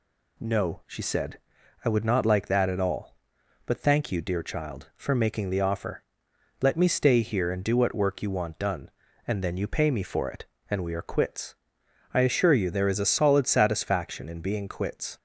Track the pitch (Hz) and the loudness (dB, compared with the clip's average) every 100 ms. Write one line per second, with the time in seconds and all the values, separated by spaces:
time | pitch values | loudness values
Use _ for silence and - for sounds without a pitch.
0 | _ _ _ _ 113 113 90 - _ - | _ _ _ _ -2 0 0 -4 _ -8
1 | - 87 73 - _ _ _ _ 120 107 | -4 -2 -4 -8 _ _ _ _ 0 0
2 | 110 123 107 107 - 98 95 92 92 71 | 2 2 4 2 2 0 2 0 0 -2
3 | - _ _ _ _ _ - 123 - 147 | -8 _ _ _ _ _ -6 0 2 2
4 | - 87 87 87 - 87 76 69 - _ | 0 -4 -2 -4 -4 -8 -8 -12 -16 _
5 | - 131 110 - 95 95 95 98 - - | -2 0 0 0 -2 0 0 -2 -6 -10
6 | _ _ _ _ _ _ 135 160 175 - | _ _ _ _ _ _ 0 2 0 4
7 | 143 120 113 101 87 92 101 120 123 - | 4 4 2 -2 -2 -2 0 2 0 0
8 | 98 - 104 95 85 - 101 82 67 _ | -2 0 -4 -4 -6 -4 -4 -4 -10 _
9 | _ _ - 104 92 90 101 - 151 120 | _ _ -4 -2 0 -2 -2 2 2 0
10 | 90 80 65 - - _ _ 98 85 82 | -2 -2 -4 -8 -18 _ _ -4 -2 -6
11 | - - - - - _ _ _ _ _ | -4 -2 -2 -4 -14 _ _ _ _ _
12 | _ 131 127 - 175 131 92 95 98 98 | _ 0 2 4 4 4 2 2 0 2
13 | 101 - 151 143 131 131 107 107 - 90 | -2 2 4 4 4 4 4 2 0 -2
14 | 85 - 80 85 92 104 98 - 95 - | -2 -10 -10 -6 -4 -4 -6 -4 -4 -4
15 | - - | -14 -12